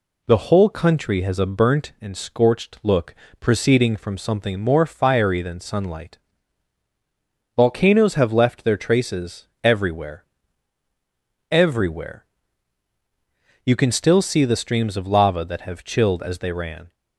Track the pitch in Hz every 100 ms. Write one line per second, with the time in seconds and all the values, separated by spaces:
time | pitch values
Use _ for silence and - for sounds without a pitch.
0 | _ _ - 113 - 170 208 - 170 160
1 | - 98 95 92 95 98 113 147 - _
2 | 107 92 - - 113 117 - - 104 92
3 | - _ - _ - 113 - 131 120 107
4 | - 98 - 107 101 95 110 147 160 -
5 | 131 127 104 90 87 87 - 104 95 80
6 | 82 _ _ _ _ _ _ _ _ _
7 | _ _ _ _ _ - 123 - 190 214
8 | 214 - 120 113 120 - 117 104 - 117
9 | 120 92 87 - _ _ 120 107 98 80
10 | 76 76 _ _ _ _ _ _ _ _
11 | _ _ _ _ _ 160 175 117 92 80
12 | 78 - _ _ _ _ _ _ _ _
13 | _ _ _ _ _ _ - 123 135 -
14 | 160 190 - 160 131 113 - 117 113 98
15 | 92 104 101 87 85 87 - 87 - -
16 | 107 87 85 90 92 87 82 80 82 _
17 | _